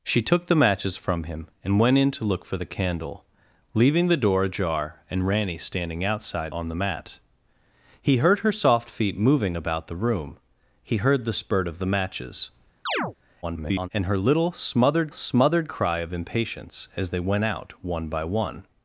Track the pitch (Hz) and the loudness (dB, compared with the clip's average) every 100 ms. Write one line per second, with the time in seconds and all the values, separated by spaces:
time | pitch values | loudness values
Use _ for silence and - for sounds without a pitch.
0 | - 120 110 175 175 160 117 98 98 - | 0 -2 2 0 2 4 4 2 -2 -4
1 | - 87 80 78 80 _ 95 101 120 135 | -2 -2 -4 -8 -10 _ 0 4 4 4
2 | 139 135 110 92 - 92 87 - 92 85 | 2 0 -2 -2 -2 -6 -6 -2 -2 -2
3 | 78 - _ _ _ _ _ 107 127 160 | -6 -10 _ _ _ _ _ 2 4 4
4 | 175 165 110 95 98 - 87 78 76 - | 2 2 4 2 0 -2 -2 -2 -4 -10
5 | _ 92 92 104 101 82 - 92 85 82 | _ -2 0 0 -2 -4 -6 -4 -4 -2
6 | 95 107 - 82 80 85 82 82 98 82 | -2 -2 -4 -6 -4 -6 -6 -4 -4 -4
7 | - - _ _ _ _ _ _ _ _ | -10 -20 _ _ _ _ _ _ _ _
8 | - 127 156 202 214 202 143 139 - - | 0 4 4 4 0 2 4 2 0 -2
9 | 104 92 113 147 101 85 82 80 - 87 | -2 2 2 4 2 -2 -2 -4 -4 -4
10 | 117 101 73 65 _ _ _ _ - 107 | -2 -2 -4 -12 _ _ _ _ -4 0
11 | 117 139 117 - - 98 87 82 95 98 | 2 2 0 -4 0 0 0 -2 -2 0
12 | 92 - 64 - - _ _ _ - - | -2 -6 -6 -4 -4 _ _ _ -6 -4
13 | 202 - _ _ 85 85 78 92 90 104 | -6 -8 _ _ -6 -4 -2 -2 0 -2
14 | 92 98 104 156 170 - - 120 127 160 | 0 2 2 2 2 -2 -2 4 4 2
15 | 156 - - 123 139 170 156 - 92 85 | -2 -6 0 4 4 4 -2 -2 -2 0
16 | 82 87 82 117 113 - - - - - | -4 -6 -4 -4 -4 -8 -12 -10 -10 -6
17 | 92 90 90 101 110 80 - - 90 82 | -4 -2 0 0 0 -4 -10 -12 -6 -4
18 | 80 80 82 107 92 78 98 _ | -2 -4 -2 -2 -4 -8 -18 _